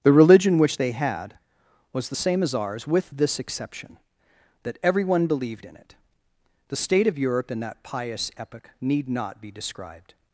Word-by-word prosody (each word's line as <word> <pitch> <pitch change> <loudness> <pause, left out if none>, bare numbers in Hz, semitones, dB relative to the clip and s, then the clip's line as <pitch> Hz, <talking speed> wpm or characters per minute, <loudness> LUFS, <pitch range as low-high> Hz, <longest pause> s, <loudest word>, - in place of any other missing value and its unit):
The 140 - +8
religion 180 +5 +9
which 155 -1 +3
they 130 -2 -1
had 115 - -5 0.6
was 130 -1 -5
the 135 - -8
same 180 +6 0
as 145 -7 -1
ours, 105 +1 -5
with 175 +3 0
this 145 0 -1
exception, - - -10 0.7
that 120 - -8
everyone 180 -1 +2
believed 125 -9 -4
in - - -20
it. - - -27 0.7
The 140 - -7
state 190 +8 +2
of 175 -10 0
Europe 125 -1 -2
in 115 -2 -5
that 110 -3 -10
pious 120 -4 -6
epoch 115 0 -15
need 140 +1 -2
not 120 -3 -6
be 105 -1 -15
described. 95 -4 -11
135 Hz, 175 wpm, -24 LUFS, 115-165 Hz, 0.7 s, religion